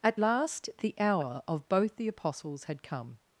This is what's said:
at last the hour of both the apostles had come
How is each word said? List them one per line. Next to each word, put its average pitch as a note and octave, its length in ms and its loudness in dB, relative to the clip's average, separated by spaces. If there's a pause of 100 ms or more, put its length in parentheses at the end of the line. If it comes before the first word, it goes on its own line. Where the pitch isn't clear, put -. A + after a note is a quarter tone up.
at A3+ 160 4
last A#3 520 2 (100)
the - 200 -2
hour D#3+ 480 2
of D#3 200 -4
both G3+ 320 2
the A3+ 120 -2
apostles D3 560 -4
had D3 180 -6
come A#2+ 360 -8 (220)